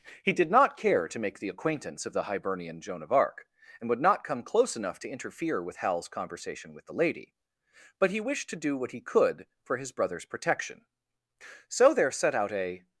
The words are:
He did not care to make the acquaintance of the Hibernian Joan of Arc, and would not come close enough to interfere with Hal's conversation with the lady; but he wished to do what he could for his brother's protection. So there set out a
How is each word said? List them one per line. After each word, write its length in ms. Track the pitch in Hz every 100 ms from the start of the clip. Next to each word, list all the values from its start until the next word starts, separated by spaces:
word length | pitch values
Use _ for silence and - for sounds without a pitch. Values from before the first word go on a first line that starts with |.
| - -
He 100 | -
did 180 | 180 165
not 260 | 226 277 -
care 300 | 214 131 85
to 120 | 120
make 200 | 101 -
the 100 | 101
acquaintance 560 | 90 160 156 87 76
of 80 | 110
the 100 | 92
Hibernian 580 | 87 98 98 92 85 82
Joan 220 | 90 87
of 80 | 78
Arc, 360 | 131 110 - - _ - -
and 100 | 117
would 120 | 120
not 220 | 170 208
come 200 | - 131
close 320 | - 214 247
enough 240 | 120 95 -
to 100 | 110
interfere 520 | 131 107 - 165 113
with 160 | 87 -
Hal's 300 | 107 85 -
conversation 680 | - 90 87 95 76 78
with 120 | 76 -
the 60 |
lady; 420 | 107 165 - - _ _ _ _ _ - _
but 100 | 294
he 100 | 214
wished 300 | 220 285 -
to 60 |
do 200 | 160 151
what 180 | 139 123
he 80 | 120
could 440 | - - 127 78 - _
for 140 | - 127
his 140 | 135
brother's 340 | - 92 85
protection. 600 | - 117 165 170 - - _ _ _ _ _ _ - - _
So 240 | - 262
there 160 | 277 143
set 240 | - 160
out 180 | 127 101
a 320 | 101 92 90 _ _